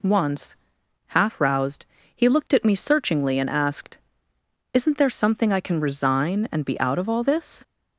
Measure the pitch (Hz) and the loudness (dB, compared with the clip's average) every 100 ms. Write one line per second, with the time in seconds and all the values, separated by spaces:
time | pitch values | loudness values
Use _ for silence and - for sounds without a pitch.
0 | 190 190 147 143 - - _ _ _ _ | 2 2 0 -4 -10 -20 _ _ _ _
1 | _ 170 214 - 139 135 135 - - _ | _ 0 0 0 0 0 -2 -6 -20 _
2 | _ _ 240 285 - 254 220 196 - 294 | _ _ 2 2 2 2 2 -2 0 0
3 | - 151 139 135 135 147 147 143 - - | 2 -2 0 -2 0 0 -2 -4 -14 -20
4 | _ _ _ _ _ _ _ 254 311 285 | _ _ _ _ _ _ _ -2 0 0
5 | 277 - 214 220 214 196 - 170 151 139 | 0 2 0 2 0 0 -2 -2 -2 0
6 | 135 135 156 196 214 156 139 - 131 147 | 0 0 0 -2 -2 -4 -4 -2 -2 -2
7 | 196 226 240 311 - - - _ _ | -2 -2 0 -2 -6 -20 -20 _ _